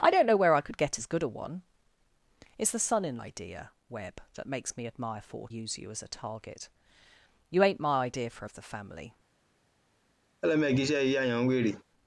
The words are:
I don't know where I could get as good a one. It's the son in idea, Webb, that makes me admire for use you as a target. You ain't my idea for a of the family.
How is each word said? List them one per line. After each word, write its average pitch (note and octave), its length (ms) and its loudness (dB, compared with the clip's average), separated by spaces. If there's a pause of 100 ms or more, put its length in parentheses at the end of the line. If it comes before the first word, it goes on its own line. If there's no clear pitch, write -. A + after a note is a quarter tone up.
I E4 60 10
don't F4 160 6
know A3 100 8
where F3+ 200 8
I C#3+ 60 4
could - 160 -12
get D3 200 0
as A#2 80 -8
good E3 160 -2
a D#3+ 60 -2
one. A#2 340 -10 (960)
It's A3 140 0
the A#3 100 -2
son G#3+ 260 0
in B2 140 -4
idea, F2 540 -12 (200)
Webb, G2+ 300 -10 (160)
that - 100 -10
makes C3 300 -8
me A#2+ 100 -8
admire A2+ 400 -8
for A2+ 220 -12
use A2+ 320 -10
you G2+ 100 -14
as G#2+ 140 -10
a - 40 -16
target. - 600 -12 (800)
You F3+ 140 4
ain't G3 180 4
my C#3 240 2
idea B2 240 -4
for - 160 -12
a G#2+ 60 -12
of G#2+ 100 -12
the - 80 -18
family. G2 520 -14 (3000)